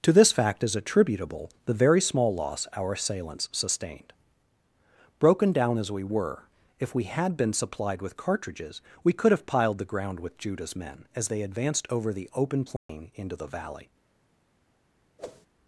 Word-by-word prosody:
To 165 Hz, -, +6 dB
this 215 Hz, +3 st, +11 dB
fact 105 Hz, -, 0 dB
is 115 Hz, -2 st, +1 dB
attributable 105 Hz, -, +1 dB
the 120 Hz, -, 0 dB
very 150 Hz, -, +7 dB
small 125 Hz, -, +3 dB
loss 90 Hz, -, -4 dB
our 95 Hz, +1 st, -3 dB
assailants 90 Hz, -7 st, -4 dB
sustained. -, -, -3 dB, 1.1 s
Broken 185 Hz, +6 st, +6 dB
down 120 Hz, -8 st, +2 dB
as 105 Hz, -2 st, -4 dB
we 100 Hz, -1 st, -5 dB
were, 105 Hz, +2 st, -4 dB, 0.3 s
if -, -, -5 dB
we 125 Hz, -, +1 dB
had 175 Hz, +5 st, -2 dB
been 120 Hz, -5 st, +1 dB
supplied 100 Hz, -3 st, -3 dB
with -, -, -9 dB
cartridges -, -, -5 dB, 0.2 s
we 175 Hz, -, +5 dB
could 225 Hz, +3 st, +4 dB
have 200 Hz, -, +3 dB
piled 115 Hz, -6 st, +2 dB
the 100 Hz, -1 st, -8 dB
ground 95 Hz, -3 st, -5 dB
with 85 Hz, 0 st, -11 dB
Judah's 100 Hz, -3 st, -7 dB
men 80 Hz, -7 st, -12 dB
as 120 Hz, -4 st, -1 dB
they 105 Hz, -2 st, -4 dB
advanced 120 Hz, +10 st, -2 dB
over 110 Hz, -3 st, -1 dB
the 95 Hz, -2 st, -10 dB
open 135 Hz, 0 st, -1 dB
plain 80 Hz, -7 st, -13 dB
into 95 Hz, -3 st, -8 dB
the -, -, -11 dB
valley. -, -, -11 dB
110 Hz, 165 wpm, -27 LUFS, 95-140 Hz, 1.1 s, this